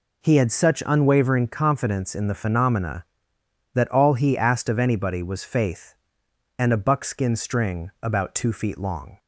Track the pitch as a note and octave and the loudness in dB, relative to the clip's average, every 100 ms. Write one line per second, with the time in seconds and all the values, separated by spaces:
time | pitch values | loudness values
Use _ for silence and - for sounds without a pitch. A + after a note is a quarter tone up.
0 | _ _ - D3 A#2+ - E3 D#3 - D3 | _ _ 4 4 4 2 0 0 0 2
1 | C#3 C#3 B2+ C3 A#2+ - D#3 C#3+ A2+ G2 | 4 4 4 0 0 0 0 0 0 -2
2 | F#2+ - G#2 G2 A2 A2+ B2+ G#2+ E2+ D2 | -4 -4 -4 -4 -2 0 2 0 -4 -8
3 | - _ _ _ _ _ _ B2 A#2 C3 | -14 _ _ _ _ _ _ -2 2 4
4 | C#3+ B2+ C#3+ B2+ A#2 B2 - A2+ B2 A2 | 4 4 0 2 2 0 0 0 0 0
5 | F#2+ F2+ F2 F#2+ - B2+ G2+ E2 - _ | -2 -4 -6 -8 -4 -2 -2 -4 -16 _
6 | _ _ _ _ _ - B2 A2+ G2 C#3 | _ _ _ _ _ -2 0 2 0 0
7 | - - B2+ A2+ - B2 G#2+ F2 F2+ _ | -2 -4 -2 -2 -2 -2 -2 -4 -8 _
8 | A#2 G#2 F#2 - A#2+ A2 G#2+ - G2 E2 | -4 -2 -2 -4 -4 -2 -6 -4 -6 -6
9 | C#2 F#2+ | -10 -20